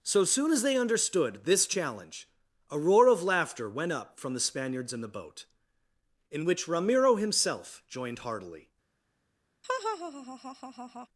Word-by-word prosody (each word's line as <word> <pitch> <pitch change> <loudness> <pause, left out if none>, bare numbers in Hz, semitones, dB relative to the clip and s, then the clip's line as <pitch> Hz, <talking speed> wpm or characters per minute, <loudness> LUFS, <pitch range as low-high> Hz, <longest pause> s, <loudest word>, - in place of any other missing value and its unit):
So 200 - +3
soon 270 - +2
as 305 -5 +2
they 275 -1 +2
understood 230 -6 0
this 190 +3 +5
challenge 135 - -6 0.5
a 150 - -3
roar 200 +10 +6
of 240 -7 +5
laughter 170 - -1
went 160 - -5
up 160 - -8
from 135 -2 -8
the 125 - -6
Spaniards 130 0 -3
in 120 - -9
the 115 - -10
boat, - - -15 0.9
in 155 +2 -6
which 180 -1 -1
Ramiro 235 +9 +3
himself 210 -1 -1
joined 125 -2 -9
heartily. 105 -8 -11
170 Hz, 135 wpm, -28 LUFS, 125-210 Hz, 0.9 s, roar